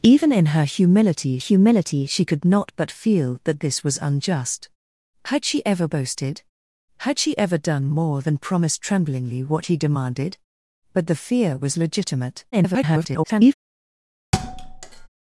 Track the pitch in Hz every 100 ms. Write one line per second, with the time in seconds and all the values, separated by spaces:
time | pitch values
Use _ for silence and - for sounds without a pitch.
0 | 226 285 320 226 156 156 147 - 180 196
1 | 214 156 139 127 - 196 208 226 - 143
2 | 135 - 175 147 175 202 - - 156 -
3 | 226 196 127 123 - 151 147 - 147 131
4 | 147 143 - 139 127 - - _ _ _
5 | _ _ - 294 - 294 214 185 165 151
6 | 131 - 135 - _ _ _ _ _ _
7 | 254 294 311 269 196 170 170 147 139 151
8 | 165 139 151 147 - 180 165 - - 196
9 | 151 131 123 127 135 156 - 165 151 143
10 | 127 123 156 - _ _ _ _ _ 190
11 | 170 156 - 247 196 131 139 165 165 -
12 | - 135 123 - _ - 190 185 160 160
13 | 165 135 156 214 240 - _ _ _ _
14 | _ _ _ - - - - - - -
15 | - _